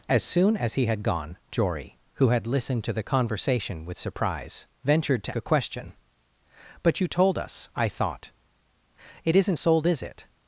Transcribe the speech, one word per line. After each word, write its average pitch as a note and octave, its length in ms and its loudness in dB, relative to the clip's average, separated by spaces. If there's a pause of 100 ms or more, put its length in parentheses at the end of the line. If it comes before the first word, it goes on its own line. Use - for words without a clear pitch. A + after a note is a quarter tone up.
As B2+ 140 4
soon G3 340 4
as B2 160 0
he C3 140 2
had G#2+ 160 -2
gone, E2+ 340 -2 (140)
Jory, F2 460 -2 (180)
who C3 140 4
had A2+ 180 0
listened B2 360 -2
to A2 100 -4
the G#2 100 -4
conversation A2+ 840 -2
with F2 120 -6
surprise, F2 680 -4 (160)
ventured C#3+ 420 0
to - 100 -6
a A#2 60 -2
question: - 520 -2 (880)
'But E3+ 160 2
you F3+ 80 2
told F3+ 300 2
us, - 380 -6
I A#2 120 2
thought - 440 -4 (920)
It E3 120 2
isn't F#3+ 220 4
sold, D#3+ 300 2
is E3+ 160 2
it? - 240 -12 (220)